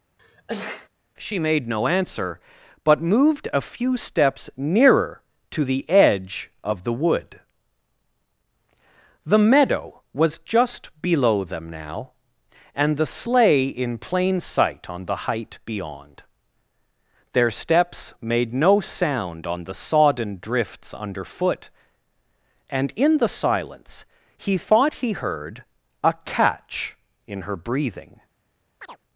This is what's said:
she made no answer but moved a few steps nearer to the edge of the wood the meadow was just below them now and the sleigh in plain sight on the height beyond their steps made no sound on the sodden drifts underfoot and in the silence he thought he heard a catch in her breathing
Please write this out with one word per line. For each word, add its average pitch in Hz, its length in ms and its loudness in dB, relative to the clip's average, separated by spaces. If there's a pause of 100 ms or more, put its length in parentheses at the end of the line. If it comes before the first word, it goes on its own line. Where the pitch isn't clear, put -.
(1160)
she - 220 -6
made 156 280 0
no 113 200 -2
answer 123 520 -2 (460)
but 151 160 4
moved 262 520 2
a 139 80 2
few 254 360 -4
steps - 600 0
nearer 147 640 2 (280)
to 151 140 0
the 131 240 -2
edge 113 640 2 (120)
of 98 200 -4
the 120 100 -2
wood 135 480 -2 (1800)
the 196 140 4
meadow 208 640 2 (100)
was 151 260 0
just - 500 0 (120)
below 127 420 2
them 82 260 -8
now 80 420 -10 (640)
and 147 220 2
the 147 100 0
sleigh 214 580 2
in 120 340 -4
plain 185 400 -2
sight 87 500 -2
on 90 180 -8
the 95 200 -4
height 113 380 -6
beyond 76 580 -10 (1080)
their 120 180 4
steps - 680 0
made 117 320 -2
no 180 280 4
sound 95 680 -4
on 87 180 -4
the 87 100 -10
sodden 120 680 2
drifts - 540 -4
underfoot 104 760 -4 (1000)
and 135 260 -2
in 302 220 2
the 247 120 0
silence 92 760 -4 (320)
he 196 200 -2
thought 247 480 2
he 226 80 -2
heard 85 500 -8 (400)
a 165 120 2 (100)
catch - 720 -2 (300)
in 101 160 -8
her 98 140 -6
breathing 113 640 -6 (960)